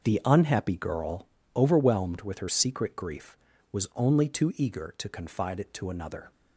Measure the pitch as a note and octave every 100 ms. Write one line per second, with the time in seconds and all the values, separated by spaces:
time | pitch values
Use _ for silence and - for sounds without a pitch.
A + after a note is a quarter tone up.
0 | A#2 G#2+ B2+ D3+ D#3 A2 - F2 - E2
1 | D#2 F2+ - _ _ B2 C#3 E3 C3 G#2
2 | F2+ F2 G2+ F#2 F#2 - C3 C3 A2 -
3 | F2+ C#2+ - - _ _ _ G2+ G2 -
4 | B2 D3 D3 - D#3+ - C3+ F#2+ D#2+ -
5 | - - E2+ - F#2 F#2 - - F#2 F2+
6 | D#2 - - _ _